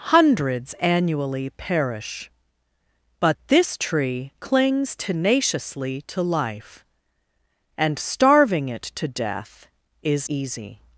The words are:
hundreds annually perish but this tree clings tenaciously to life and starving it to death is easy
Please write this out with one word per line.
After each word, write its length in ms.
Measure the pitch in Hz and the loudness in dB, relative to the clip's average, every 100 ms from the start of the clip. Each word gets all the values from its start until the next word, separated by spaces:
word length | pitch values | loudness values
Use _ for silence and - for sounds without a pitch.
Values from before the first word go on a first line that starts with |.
hundreds 680 | - 330 311 202 139 123 123 - | 6 6 6 4 2 -2 -6 -2
annually 680 | 175 175 175 151 139 135 135 | 2 2 2 0 -2 -4 -6
perish 800 | - - 170 131 110 - - - _ _ _ _ _ _ _ _ _ | -10 -2 0 0 -4 -10 -14 -16 _ _ _ _ _ _ _ _ _
but 180 | 170 151 _ | 0 0 _
this 300 | 302 359 - | 2 2 -4
tree 540 | - 156 135 127 135 _ | -4 -2 -2 -4 -8 _
clings 560 | - 262 269 269 277 | -2 2 2 0 -4
tenaciously 1040 | - - 165 185 269 - 151 - 143 131 135 | -6 -4 -2 2 2 0 -4 -8 -8 -6 -8
to 220 | - 185 | -8 -4
life 600 | 175 165 120 107 - - _ _ _ _ _ _ _ _ _ - | -2 0 -2 -6 -16 -20 _ _ _ _ _ _ _ _ _ -2
and 220 | 156 143 | -2 -2
starving 680 | - - 262 294 269 170 135 | -8 2 6 6 4 0 -4
it 140 | 117 | -8
to 260 | - - 151 | -12 -8 -8
death 600 | 123 110 98 107 - - _ _ _ | -4 -4 -4 -8 -20 -20 _ _ _
is 260 | 147 147 - | -2 -2 -2
easy 560 | 143 135 123 101 104 _ | -6 -4 -8 -12 -16 _